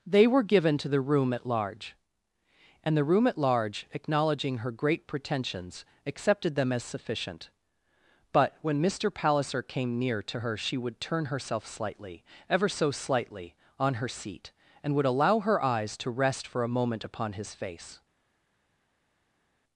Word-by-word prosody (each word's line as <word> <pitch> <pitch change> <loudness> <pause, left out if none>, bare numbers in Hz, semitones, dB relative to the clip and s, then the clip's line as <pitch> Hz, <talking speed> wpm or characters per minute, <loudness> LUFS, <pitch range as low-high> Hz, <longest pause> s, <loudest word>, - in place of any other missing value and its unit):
They 205 +3 +8
were 265 +3 +6
given 170 -7 +5
to 150 - -4
the 140 -1 +3
room 135 -1 +3
at 120 0 -4
large; 110 -5 -3 0.9
and 155 -1 +2
the 145 - +4
room 190 - +5
at 235 - 0
large, 120 -7 +1
acknowledging 150 -4 0
her 125 +2 -4
great 150 +8 0
pretensions, 125 - -5 0.2
accepted 175 +3 0
them 135 -3 +2
as 120 -1 -2
sufficient. - - -7 0.8
But - - +4
when 150 -2 0
Mister 195 +4 +1
Palliser 145 -6 +1
came 120 -3 -3
near 120 -5 -1
to 125 - -6
her 115 -2 -3
she 135 +7 -2
would 120 -2 -6
turn 165 -2 -2
herself 125 -6 -4
slightly, 100 -5 -9 0.2
ever 195 +2 +3
so 155 -3 +1
slightly, 90 -7 -3 0.2
on 135 0 +1
her 125 +2 -3
seat, - - -10 0.3
and 145 -1 -1
would 145 -1 +3
allow 150 - +5
her 215 -1 +2
eyes 110 -4 0
to 130 - -4
rest 135 +2 0
for 125 -1 -2
a 120 +1 -2
moment 120 -4 -1
upon 110 -3 -6
his 100 -1 -9
face. 90 +1 -11
135 Hz, 160 wpm, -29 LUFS, 115-155 Hz, 0.9 s, They